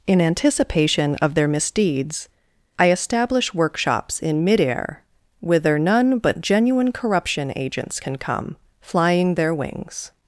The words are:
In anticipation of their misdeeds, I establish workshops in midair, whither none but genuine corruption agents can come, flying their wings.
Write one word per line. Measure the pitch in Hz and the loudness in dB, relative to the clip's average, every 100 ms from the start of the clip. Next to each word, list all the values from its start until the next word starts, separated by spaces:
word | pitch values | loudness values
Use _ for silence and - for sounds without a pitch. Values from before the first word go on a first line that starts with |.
| - | 2
In | 185 | 2
anticipation | 165 170 294 - - 165 156 - 147 147 | 4 2 0 2 0 2 2 2 0 0
of | 151 | 0
their | 151 147 | 2 0
misdeeds, | 151 - - 196 135 139 - - _ _ _ _ - | 0 -2 0 0 0 -6 -10 -14 _ _ _ _ 2
I | 180 | 2
establish | 180 - 233 240 254 - | 2 0 -2 0 0 -2
workshops | 170 160 - 147 117 - - | 0 -2 0 -2 -2 -4 -6
in | 160 156 | -2 0
midair, | 175 220 135 120 - - _ _ _ _ | 2 2 2 -2 -6 -10 _ _ _ _
whither | 170 170 156 151 | 0 2 4 2
none | 165 226 254 254 | 4 4 2 2
but | 156 170 | 0 -2
genuine | - 202 240 254 254 | 0 2 4 2 0
corruption | - 226 185 - - 139 | -2 -2 -2 -2 -6 -6
agents | - 135 131 - - | -6 -6 -6 -8 -8
can | - 135 | -8 -8
come, | - 123 - - _ _ | -4 -6 -6 -14 _ _
flying | - 180 170 175 180 | -4 0 2 2 2
their | 170 160 | 0 0
wings. | 160 - - - - - _ | -2 -6 -8 -12 -14 -16 _